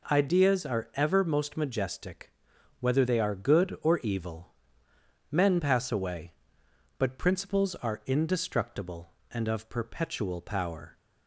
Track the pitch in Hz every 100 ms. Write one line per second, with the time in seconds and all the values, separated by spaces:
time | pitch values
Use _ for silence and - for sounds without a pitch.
0 | - 147 139 180 190 196 143 117 - -
1 | 151 190 175 147 147 - 147 110 95 -
2 | 95 85 - _ _ _ _ _ 123 127
3 | 127 117 104 98 98 160 180 185 156 170
4 | 110 95 87 82 87 _ _ _ _ _
5 | _ _ _ 151 196 180 147 127 - 107
6 | 92 87 85 _ _ _ _ _ _ _
7 | 131 - 175 190 - 196 196 - 117 107
8 | - 135 160 185 - 127 - - 87 85
9 | 82 _ _ 120 110 110 - 120 113 -
10 | 165 - 98 87 - 101 90 80 80 _
11 | _ _